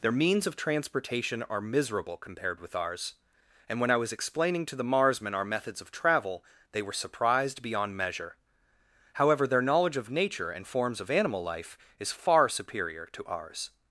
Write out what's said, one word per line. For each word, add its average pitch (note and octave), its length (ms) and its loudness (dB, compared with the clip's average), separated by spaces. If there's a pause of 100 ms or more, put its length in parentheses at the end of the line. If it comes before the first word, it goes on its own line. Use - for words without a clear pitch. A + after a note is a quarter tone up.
Their A2+ 100 2
means F3 360 2
of D#3+ 80 -4
transportation B2+ 880 -4
are G#2 180 -4
miserable G#2+ 560 -2
compared F2+ 420 -6
with E2+ 160 -14
ours, F2 380 -4 (560)
and A#2 100 -2
when A#2+ 120 2
I A#2+ 60 6
was A#2 140 -2
explaining E3+ 560 -2
to - 80 -10
the C3 80 -4
Marsmen B2 520 2
our G2 100 0
methods G#2 340 -4
of - 120 -16
travel A#2+ 520 0 (280)
they G#2+ 100 -2
were G2+ 220 -6
surprised B2+ 580 0
beyond G#2 340 -2
measure. F2+ 400 -4 (800)
However C#3+ 320 4
their B2+ 160 4
knowledge D3 360 4
of A2+ 120 -4
nature C#3+ 400 -2
and F2 160 -8
forms B2 360 -2
of G2 100 -6
animal C#3+ 320 2
life E2+ 340 -6 (220)
is - 120 -4
far D#3 380 6
superior E2+ 640 -6
to - 140 -10
ours. D#2+ 440 -8 (180)